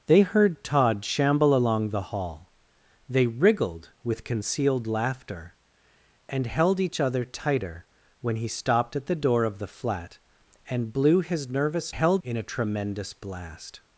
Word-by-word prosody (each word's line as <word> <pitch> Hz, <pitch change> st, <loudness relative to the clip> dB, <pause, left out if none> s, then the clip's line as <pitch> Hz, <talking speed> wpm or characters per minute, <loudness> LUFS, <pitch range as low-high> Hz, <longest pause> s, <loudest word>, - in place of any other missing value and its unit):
They 165 Hz, +6 st, +9 dB
heard 205 Hz, -4 st, +3 dB
Todd 115 Hz, -8 st, +2 dB
shamble 145 Hz, +3 st, +4 dB
along 110 Hz, -4 st, +1 dB
the 100 Hz, -3 st, -4 dB
hall. 90 Hz, -5 st, -7 dB, 0.6 s
They 130 Hz, -1 st, +3 dB
wriggled 120 Hz, -, +2 dB
with 115 Hz, -2 st, -3 dB
concealed 125 Hz, +2 st, -1 dB
laughter 110 Hz, -6 st, -4 dB, 0.7 s
and 135 Hz, -2 st, -3 dB
held 170 Hz, +9 st, +2 dB
each 180 Hz, -3 st, -1 dB
other 130 Hz, -3 st, +1 dB
tighter 125 Hz, -, -4 dB, 0.4 s
when 115 Hz, -2 st, -2 dB
he 115 Hz, +1 st, -4 dB
stopped 120 Hz, +2 st, 0 dB
at 140 Hz, -1 st, -4 dB
the 180 Hz, -, -1 dB
door 130 Hz, -7 st, +2 dB
of 105 Hz, -3 st, -3 dB
the 105 Hz, -, -6 dB
flat 100 Hz, -4 st, -6 dB, 0.5 s
and 120 Hz, -3 st, -3 dB
blew 150 Hz, +6 st, +5 dB
his 165 Hz, -7 st, -4 dB
nervous 150 Hz, +5 st, -2 dB
held 180 Hz, +3 st, +2 dB
in 120 Hz, -1 st, -5 dB
a 110 Hz, -, -3 dB
tremendous 105 Hz, -3 st, -4 dB
blast... 90 Hz, -5 st, -12 dB
120 Hz, 150 wpm, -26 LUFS, 105-145 Hz, 0.7 s, They